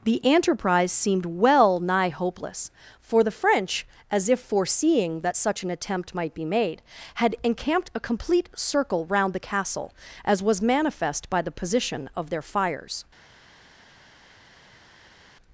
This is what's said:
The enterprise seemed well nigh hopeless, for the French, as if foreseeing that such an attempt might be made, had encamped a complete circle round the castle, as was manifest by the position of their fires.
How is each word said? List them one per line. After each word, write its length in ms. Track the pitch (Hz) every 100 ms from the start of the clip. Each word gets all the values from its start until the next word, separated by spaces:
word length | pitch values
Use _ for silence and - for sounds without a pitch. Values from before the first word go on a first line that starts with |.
The 160 | 226 233
enterprise 640 | 262 320 349 269 202 180 180
seemed 340 | - 208 190
well 540 | 175 175 240 285 214 180
nigh 300 | 175 190 180
hopeless, 640 | 143 175 - - - - _ - -
for 240 | - 226
the 80 | 220
French, 540 | - 381 415 185 - - - _
as 200 | 202 190
if 100 | 247
foreseeing 840 | - 202 180 - 311 302 175 160
that 160 | 175
such 280 | - 220 196
an 80 | 180
attempt 440 | 175 - 185 175
might 180 | 180 170
be 120 | -
made, 360 | 160 214 196 160 _ - -
had 200 | - 233 -
encamped 480 | 233 226 - 339 359
a 60 | 226
complete 500 | - 233 - 349 -
circle 500 | - - 285 269 175
round 280 | 165 202 196
the 60 | 185
castle, 540 | - 202 185 - - - - -
as 160 | - 196
was 200 | 202 196
manifest 680 | 226 269 311 - 156 147 -
by 120 | 180
the 100 | 165
position 580 | - 175 240 - 147 135
of 140 | - 156
their 120 | 165
fires. 640 | - 208 190 156 - - - - - - - - - - - - - - - - - - - - - - - - - - _